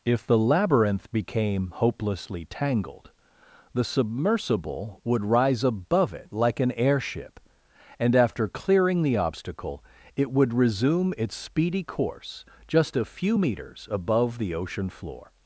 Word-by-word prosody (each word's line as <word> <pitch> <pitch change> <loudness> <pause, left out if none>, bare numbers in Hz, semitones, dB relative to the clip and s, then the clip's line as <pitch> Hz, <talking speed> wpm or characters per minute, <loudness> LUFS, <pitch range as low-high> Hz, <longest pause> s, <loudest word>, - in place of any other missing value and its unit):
If 120 -1 0
the 120 - +5
labyrinth 115 - +3
became 105 -3 -2
hopelessly 100 -7 -2
tangled, 110 - -4 0.6
the 125 - +2
submersible 120 - -1
would 120 -2 0
rise 120 +4 +3
above 105 -9 +1
it - - -14
like 115 +3 +1
an 125 -1 +2
airship, 130 +1 -1 0.6
and 120 +1 +3
after 120 -3 +4
clearing 185 - +2
the 130 -6 +2
obstacle, 80 -4 -5 0.3
it 140 -3 0
would 135 -3 +3
resume 130 - +2
its 110 - -3
speedy 175 +4 -2
course - - -6 0.2
just 160 -1 +2
a - - +1
few 210 +5 -1
meters 155 - -3
above 115 +5 0
the 100 -7 -3
ocean 90 +3 -4
floor. 95 - -12
120 Hz, 130 wpm, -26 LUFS, 105-140 Hz, 0.6 s, the